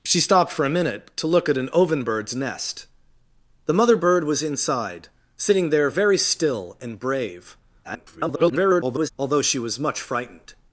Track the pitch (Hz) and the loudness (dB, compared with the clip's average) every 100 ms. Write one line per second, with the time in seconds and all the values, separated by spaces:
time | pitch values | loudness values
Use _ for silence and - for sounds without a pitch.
0 | - 175 - 190 165 - 139 170 160 101 | 0 0 4 4 4 0 0 0 -2 -4
1 | - - 160 175 175 131 131 170 175 156 | -12 -6 0 2 2 -2 2 2 2 2
2 | 117 110 107 123 131 - - - - _ | -2 -4 -4 -6 -6 -6 -10 -10 -18 _
3 | _ _ _ _ _ _ - 170 233 220 | _ _ _ _ _ _ -2 2 4 4
4 | 175 180 151 135 151 139 - 131 101 87 | 4 2 0 -2 -2 -4 -2 -2 -4 -10
5 | - _ _ - - 196 165 151 143 165 | -18 _ _ -8 0 2 4 2 2 2
6 | 208 190 - - 160 117 90 - 120 104 | 2 2 0 0 0 -2 -8 -12 -12 -8
7 | 127 135 110 87 - - _ _ - - | -4 -4 -4 -8 -18 -20 _ _ -14 -14
8 | - - 165 143 170 143 196 175 127 123 | -14 -8 -6 2 2 2 2 2 0 -2
9 | 151 - 135 147 135 135 117 110 147 - | -4 -4 0 0 0 -2 -4 -4 -6 -6
10 | - 123 123 85 - - _ | -6 -6 -6 -16 -20 -20 _